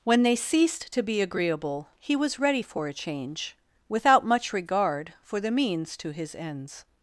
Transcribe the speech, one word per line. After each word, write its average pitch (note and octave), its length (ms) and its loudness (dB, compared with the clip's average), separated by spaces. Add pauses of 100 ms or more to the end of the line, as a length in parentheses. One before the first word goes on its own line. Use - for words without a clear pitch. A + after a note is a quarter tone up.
When A#3+ 200 6
they A#3+ 120 4
ceased - 560 0
to B3 120 0
be G#3+ 180 -2
agreeable, D#3+ 680 -2 (100)
he - 160 0
was C#4+ 240 0
ready C#4 220 2
for D3+ 260 -6
a C#3+ 60 -6
change, D3 640 -8 (320)
without A#3 360 6
much A#3+ 280 0
regard F3+ 680 -2
for G#3 200 -4
the A3 100 -2
means G3+ 460 -2
to D#3+ 140 -8
his D#3 240 -8
ends. C#3+ 500 -10 (180)